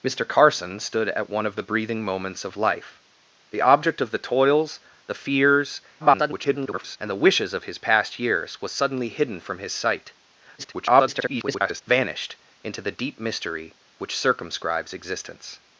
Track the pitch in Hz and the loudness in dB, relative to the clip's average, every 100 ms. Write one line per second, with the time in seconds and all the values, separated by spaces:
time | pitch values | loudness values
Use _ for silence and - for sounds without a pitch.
0 | 127 - 117 - 147 - 90 101 - 113 | -4 -4 0 6 6 6 -8 -8 -4 -2
1 | 104 98 107 104 107 98 98 113 110 113 | -2 -2 -2 -2 -2 -4 -2 -2 -2 -4
2 | 104 95 95 92 95 101 107 90 - - | -2 -2 -4 -8 -10 0 0 0 -8 -20
3 | _ _ _ _ _ 104 123 143 165 - | _ _ _ _ _ 2 6 6 4 -2
4 | 117 110 - 127 135 151 156 - - _ | -4 -4 -2 2 4 4 0 -8 -18 _
5 | - - - 139 139 143 139 - - _ | -12 -8 -2 4 6 4 2 -10 -16 _
6 | 151 135 147 - 143 135 135 92 - - | 4 4 2 0 -2 0 -2 -6 -10 -10
7 | 104 98 165 - 98 92 - 87 - 110 | -6 4 4 4 -2 -4 -6 -6 2 2
8 | 104 - 120 90 82 - 98 - 139 131 | 2 -4 0 0 -2 -8 -8 -2 -2 -2
9 | 117 - 143 92 - 90 95 - 117 - | -6 -2 -2 -2 -8 -8 -8 -2 -2 -2
10 | - _ _ _ - - - 92 - 127 | -6 _ _ _ -20 -16 -10 -4 6 6
11 | 135 - 127 127 104 - 95 87 - 127 | 6 -2 -4 -2 -4 -2 -2 -4 2 2
12 | 110 - - - _ _ 110 101 98 92 | 2 -4 -10 -12 _ _ -8 -6 -6 -4
13 | 131 - 113 107 87 80 80 _ _ _ | -8 -4 -6 -4 -6 -8 -10 _ _ _
14 | - - 135 123 87 - 85 82 80 90 | -8 0 2 0 -4 -6 -4 -4 -4 -12
15 | 87 92 - 85 - - _ | -10 -10 -10 -16 -18 -20 _